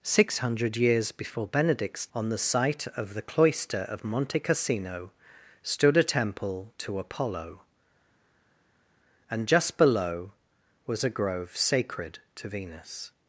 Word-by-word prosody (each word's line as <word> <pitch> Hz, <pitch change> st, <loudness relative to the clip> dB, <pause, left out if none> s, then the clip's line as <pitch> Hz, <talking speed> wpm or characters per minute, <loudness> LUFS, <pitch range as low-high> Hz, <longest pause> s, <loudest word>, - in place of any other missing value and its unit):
Six 210 Hz, -1 st, +4 dB
hundred 115 Hz, -2 st, -1 dB
years 120 Hz, -2 st, +3 dB
before 110 Hz, -3 st, -7 dB
Benedict's 145 Hz, -, 0 dB
on 110 Hz, -1 st, -2 dB
the 110 Hz, -, -2 dB
site 135 Hz, +8 st, +1 dB
of 100 Hz, -1 st, -8 dB
the 105 Hz, -, -6 dB
cloister 155 Hz, -8 st, +2 dB
of 105 Hz, -, -8 dB
Monte 130 Hz, +7 st, -2 dB
Cassino 100 Hz, -, -2 dB, 0.5 s
stood 145 Hz, +2 st, +4 dB
a 170 Hz, -, +9 dB
temple 100 Hz, -5 st, -3 dB
to 100 Hz, -2 st, -5 dB
Apollo, 95 Hz, -5 st, -6 dB, 1.7 s
and 115 Hz, -1 st, -3 dB
just 170 Hz, 0 st, +4 dB
below 90 Hz, -6 st, +3 dB, 0.5 s
was 115 Hz, +2 st, -3 dB
a 130 Hz, -, +2 dB
grove 90 Hz, -5 st, -4 dB
sacred -, -, 0 dB, 0.2 s
to -, -, -10 dB
Venus. 95 Hz, -6 st, -10 dB
110 Hz, 125 wpm, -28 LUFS, 95-135 Hz, 1.7 s, a